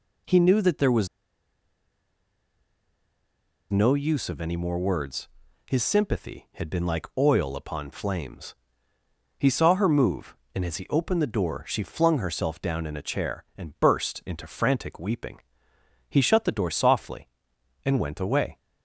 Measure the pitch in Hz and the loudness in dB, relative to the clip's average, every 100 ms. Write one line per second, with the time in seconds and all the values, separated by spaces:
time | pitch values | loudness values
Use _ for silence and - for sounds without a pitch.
0 | _ _ - 180 175 208 180 - 139 120 | _ _ 2 4 6 6 4 2 2 4
1 | 95 _ _ _ _ _ _ _ _ _ | 0 _ _ _ _ _ _ _ _ _
2 | _ _ _ _ _ _ _ _ _ _ | _ _ _ _ _ _ _ _ _ _
3 | _ _ _ _ _ _ _ 101 110 143 | _ _ _ _ _ _ _ 2 4 2
4 | 143 151 - 76 82 85 87 87 92 85 | 0 -2 -2 -6 -4 -2 -2 -2 0 0
5 | 69 - - - - _ _ 127 - 202 | -2 -8 -14 -20 -20 _ _ -4 0 0
6 | 208 90 - 55 _ - 80 87 87 82 | 0 -4 -6 -14 _ -10 -4 -2 -2 -2
7 | - - 147 117 69 69 - 76 71 - | -4 0 2 2 0 -6 -8 -8 -8 -6
8 | 101 92 67 57 - - _ _ _ _ | -4 -4 -6 -12 -18 -20 _ _ _ _
9 | _ _ _ _ 139 - 165 185 190 147 | _ _ _ _ 0 4 2 4 2 4
10 | 113 67 - - _ 98 90 - - 151 | 2 0 -10 -20 _ -6 -4 -6 -2 -2
11 | - 180 143 107 87 - - - 98 - | 0 -2 0 0 -2 -4 -6 -6 -6 2
12 | 165 151 92 - 85 - 90 82 80 76 | 2 2 -2 -2 -4 -4 -4 -4 -4 -8
13 | - - 78 55 _ - 82 - 147 98 | -6 -4 -4 -4 _ -12 -12 2 2 2
14 | - - - 80 - - 117 135 - - | -4 -8 -10 -10 -10 -2 0 0 -6 -8
15 | 90 117 - - _ _ _ _ _ _ | -6 -6 -8 -14 _ _ _ _ _ _
16 | _ 143 - 220 - 107 87 - 127 127 | _ 2 4 2 2 -2 -2 2 2 2
17 | - 62 - _ _ _ _ _ 139 135 | -2 -12 -12 _ _ _ _ _ -2 0
18 | 76 78 95 139 - - _ _ | 0 -2 -2 0 -2 -8 _ _